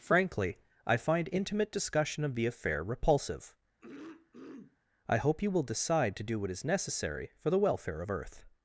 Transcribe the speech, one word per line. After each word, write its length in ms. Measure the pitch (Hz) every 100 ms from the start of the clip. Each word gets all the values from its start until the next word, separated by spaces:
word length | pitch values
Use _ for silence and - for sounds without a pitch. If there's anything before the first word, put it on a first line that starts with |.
"Frankly, 560 | - 170 190 - 92 - _ _
I 140 | - 117
find 320 | - 170 160
intimate 400 | 180 196 208 208
discussion 520 | 196 - 151 151 -
of 100 | 147
the 140 | 120 117
affair 360 | - 87 73
repulsive. 720 | 90 123 - 143 - 78 - _ _ _ - 87 107 - _ - - - - _ _ _ -
I 80 | 107
hope 260 | 131 160
you 80 | 202
will 140 | 185
decide 540 | 127 113 - 165 117 101
to 60 |
do 140 | 107 110
what 140 | 98
is 140 | 92 135
necessary 680 | 185 - - 85 71 - _
for 120 | 151
the 100 | 190
welfare 420 | 202 - - 78
of 100 | 95
Earth." 360 | 98 - - - _